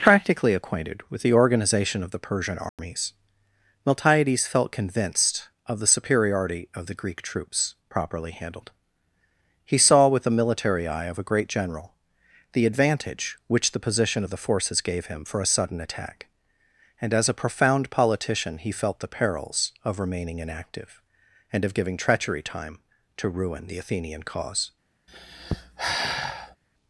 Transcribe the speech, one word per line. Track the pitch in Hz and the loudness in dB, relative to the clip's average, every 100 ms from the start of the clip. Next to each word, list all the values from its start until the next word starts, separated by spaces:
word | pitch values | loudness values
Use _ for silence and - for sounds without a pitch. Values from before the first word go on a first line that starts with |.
Practically | - 202 - 175 123 | 8 6 4 2 2
acquainted | 95 - 87 78 80 - | 2 -2 -6 -6 -10 -10
with | - | -2
the | 120 | 4
organization | 117 123 120 101 104 98 104 | 6 6 4 2 2 0 -2
of | 90 | -6
the | 90 | -8
Persian | - 101 92 87 | -4 -4 -2 -6
armies, | - - 82 80 - _ _ _ _ _ _ _ | -8 -10 -10 -8 -8 _ _ _ _ _ _ _
Miltiades | - 139 160 151 143 123 - | 0 4 6 6 4 2 2
felt | 127 - | 0 0
convinced | - 98 113 95 - - - - _ - | -2 -2 -2 -2 2 0 0 -12 _ -8
of | 107 | -2
the | |
superiority | 107 - - 131 107 98 90 87 90 | 2 2 4 4 4 2 0 -4 -8
of | - 85 | -12 -10
the | |
Greek | 98 101 85 | -8 -8 -8
troops, | - - 80 - - - _ | -8 -8 -6 -2 -2 -4 _
properly | - 80 85 82 | -4 -2 -6 -8
handled; | 85 82 - - _ _ _ _ _ _ _ _ _ | -10 -10 -12 -18 _ _ _ _ _ _ _ _ _
he | - 135 | -2 4
saw | - 143 139 | 8 8 8
with | 131 | 6
the | 123 | 2
military | 117 117 113 110 90 85 | 2 2 0 0 0 -2
eye | 78 | -4
of | 87 85 | -4 -6
a | 92 | 0
great | 107 104 | 0 0
general | 113 92 78 82 _ _ _ _ - _ | -2 -4 -6 -12 _ _ _ _ -20 _
the | 131 | 2
advantage | 113 117 143 147 - - - - | 2 4 2 2 -4 -8 -8 -10
which | _ 120 - | _ 0 2
the | 113 | -2
position | - 104 110 117 | -2 2 2 0
of | 95 | -4
the | 95 | -6
forces | - 101 - 85 | -2 0 0 -2
gave | - 87 - | -2 -4 -6
him | 78 | -10
for | - 107 | -6 -2
a | 95 | 0
sudden | - 90 87 | 0 0 -4
attack, | 80 - 80 - - _ _ _ _ _ _ _ | -8 -10 -12 -14 -20 _ _ _ _ _ _ _
and | 113 | 0
as | 110 110 | 2 2
a | 117 | 0
profound | 120 - 131 139 131 | -4 2 4 4 0
politician | - 120 107 - 110 - 78 | 2 2 2 -2 -4 -4 -6
he | 110 | -8
felt | - 107 - | -2 -4 -4
the | 92 | -10
perils | - 113 80 - - - _ | -2 -2 -2 -6 -6 -6 _
of | 113 98 | -6 -4
remaining | 92 90 85 82 | -4 -4 -6 -6
inactive, | 80 80 - - - - _ _ _ _ _ | -8 -10 -12 -14 -16 -20 _ _ _ _ _
and | 107 | -2
of | 101 | -2
giving | 98 92 90 | -2 -2 -2
treachery | - 113 - 78 | 2 2 0 -6
time | - 85 78 78 _ _ _ - | -6 -10 -12 -14 _ _ _ -6
to | 104 | -4
ruin | 87 92 80 87 | -2 -4 -6 -8
the | 90 | -12
Athenian | - 98 80 76 | -6 -6 -6 -10
cause. | - 92 80 - - _ _ _ _ - - - - - - - - - - - - - - - _ _ | -10 -8 -6 -6 -8 _ _ _ _ -20 -20 -20 -10 -10 -10 -8 -4 -2 -4 -4 -6 -10 -16 -20 _ _